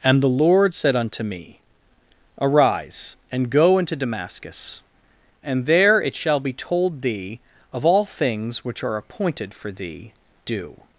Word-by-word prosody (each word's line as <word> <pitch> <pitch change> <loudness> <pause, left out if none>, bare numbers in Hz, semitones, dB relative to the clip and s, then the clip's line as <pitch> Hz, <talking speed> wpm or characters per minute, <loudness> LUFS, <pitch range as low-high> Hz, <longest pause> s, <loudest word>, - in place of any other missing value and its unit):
And 130 +1 +5
the 135 - +3
Lord 175 +8 +4
said 140 -6 +2
unto 115 -1 -2
me, 90 -6 -10 0.8
Arise, 140 +1 +2
and 125 -1 -3
go 170 +8 +5
into 170 -3 -2
Damascus; 120 -6 -3 0.6
and 130 -3 -3
there 200 +7 +6
it - - -4
shall 150 -3 0
be 135 -1 -5
told 175 0 -2
thee 110 -3 -5 0.3
of - - -6
all 195 +5 +4
things 115 - -3
which 120 -2 -7
are 110 - -3
appointed 140 - -5
for 105 - -10
thee 90 -5 -12 0.3
do. - - -7
135 Hz, 145 wpm, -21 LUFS, 115-165 Hz, 0.8 s, there